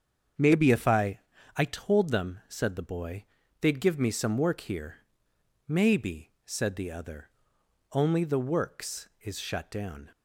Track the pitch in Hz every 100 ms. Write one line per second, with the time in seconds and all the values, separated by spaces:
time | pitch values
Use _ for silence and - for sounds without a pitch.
0 | _ _ _ - 147 156 151 117 - 110
1 | 101 98 _ _ - - 147 - - 208
2 | 180 113 90 92 _ - 113 92 85 90
3 | 85 95 _ _ _ _ 156 139 185 151
4 | 120 - 117 113 165 156 - 90 76 -
5 | _ _ _ _ _ _ - 160 220 196
6 | 104 78 - _ - - 107 95 90 82
7 | 80 76 - _ _ _ _ _ _ 135
8 | 151 165 165 139 127 165 - - - -
9 | - _ 107 92 - 87 - 107 101 76
10 | 71 _